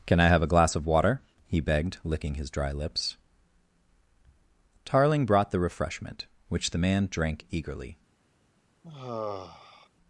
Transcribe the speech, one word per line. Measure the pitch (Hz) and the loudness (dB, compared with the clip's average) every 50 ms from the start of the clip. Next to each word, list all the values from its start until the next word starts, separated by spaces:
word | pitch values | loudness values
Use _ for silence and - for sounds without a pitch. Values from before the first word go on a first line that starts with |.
| _ | _
"Can | - 92 87 | 2 4 6
I | 85 | 6
have | 85 87 82 | 6 6 4
a | 82 76 | 4 4
glass | 85 85 82 78 - | 6 6 6 4 2
of | 85 73 | -4 -2
water?" | 80 80 80 80 98 127 135 _ _ _ _ _ | 2 2 4 4 4 0 -2 _ _ _ _ _
he | _ - 82 | _ -2 -2
begged, | 69 80 78 76 78 92 - - - | 0 2 0 0 0 -2 -6 -8 -4
licking | 82 78 - - 73 71 | -4 -4 -4 -4 -6 -6
his | 71 73 71 | -6 -8 -6
dry | - 76 71 69 | -4 -4 -4 -4
lips. | 71 71 76 - - - - - - _ _ _ _ _ _ _ _ _ _ _ _ _ _ _ _ _ _ _ _ _ _ - _ _ _ _ _ _ _ _ _ _ _ | -4 -6 -8 -6 -8 -8 -8 -8 -10 _ _ _ _ _ _ _ _ _ _ _ _ _ _ _ _ _ _ _ _ _ _ -20 _ _ _ _ _ _ _ _ _ _ _
Tarling | - - 135 139 151 156 147 139 | 0 2 2 4 4 2 2 2
brought | 104 104 101 101 - | 4 4 4 4 2
the | - 92 | 0 0
refreshment, | 87 85 - - 76 76 - - - - - - - _ _ _ _ _ | 0 -2 -2 -4 -6 -6 -6 -12 -12 -14 -14 -16 -18 _ _ _ _ _
which | 87 85 - - | -4 -4 -4 -2
the | - | -2
man | 82 87 92 95 98 101 | 0 2 2 2 2 0
drank | 92 - 87 80 80 78 - - _ | -2 -2 -2 -2 -2 -4 -6 -10 _
eagerly. | - 85 73 73 69 - 65 - - _ _ _ _ _ _ _ _ _ _ _ _ _ _ _ _ _ _ 170 151 139 131 127 117 113 110 104 101 95 92 90 82 - - - - - - _ _ _ _ | -8 -8 -6 -8 -10 -10 -12 -14 -16 _ _ _ _ _ _ _ _ _ _ _ _ _ _ _ _ _ _ -20 -18 -14 -12 -10 -8 -6 -6 -6 -8 -10 -12 -14 -18 -20 -20 -20 -20 -20 -20 _ _ _ _